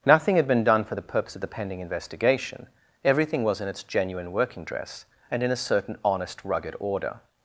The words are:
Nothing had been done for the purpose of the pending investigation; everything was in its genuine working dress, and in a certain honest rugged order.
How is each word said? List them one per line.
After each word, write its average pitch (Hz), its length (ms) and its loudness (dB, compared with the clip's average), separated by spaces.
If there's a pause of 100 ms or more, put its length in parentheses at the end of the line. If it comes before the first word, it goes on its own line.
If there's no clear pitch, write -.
Nothing 156 300 6
had 156 120 4
been 120 160 4
done 110 200 4
for 104 120 -6
the 101 100 -6
purpose - 320 -4
of 95 60 -12
the 95 80 -6
pending 95 320 -8
investigation; 90 880 -2 (360)
everything 143 380 2
was 104 180 2
in 98 80 -2
its - 160 -6
genuine 92 480 -2
working 104 320 -2
dress, - 420 -10 (240)
and 120 120 -2
in 123 80 0
a 123 60 0
certain 104 480 -2
honest 92 400 -2
rugged 82 360 -4
order. 98 400 -6 (240)